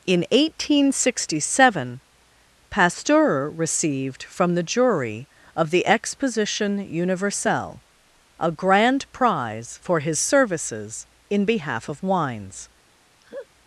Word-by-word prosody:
In 175 -2 +1
eighteen 290 +1 +3
sixty 195 - 0
seven 135 - +3 0.7
Pasteur 175 - +2
received 145 -5 -2
from 175 -2 -1
the 175 - -1
jury 160 - -1 0.3
of 165 0 -1
the 180 - +2
Exposition 210 -1 0
Universelle 185 +2 -3 0.6
a 165 +1 -1
grand 200 - +3
prize 120 - -2
for 175 -2 -1
his 160 0 -3
services 125 - 0 0.2
in 205 -1 0
behalf 215 - -3
of 150 -2 -10
wines. 135 - -4
175 Hz, 100 wpm, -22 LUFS, 145-225 Hz, 0.7 s, eighteen